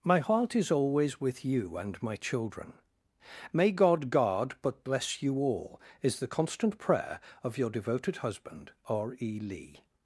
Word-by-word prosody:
My 180 0 +6
heart 220 +7 +2
is 205 -7 +2
always 145 -2 +3
with 130 -1 -2
you 125 -11 -1
and 100 -4 -7
my 110 -3 -3
children. 115 0 -5 0.8
May 185 +6 +6
God 170 -8 +5
guard 120 +2 +2
but 135 - -2
bless 135 0 -1
you 140 -1 +1
all 135 -3 -1 0.2
is - - +1
the - - -3
constant 195 +7 0
prayer - - +1 0.2
of 125 +1 -5
"Your 125 -3 +1
devoted 120 - -2
husband, 115 -5 -8 0.2
"R. 110 +3 -2
E. 110 -2 -4
Lee." 100 -4 -10
130 Hz, 160 wpm, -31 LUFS, 115-160 Hz, 0.8 s, My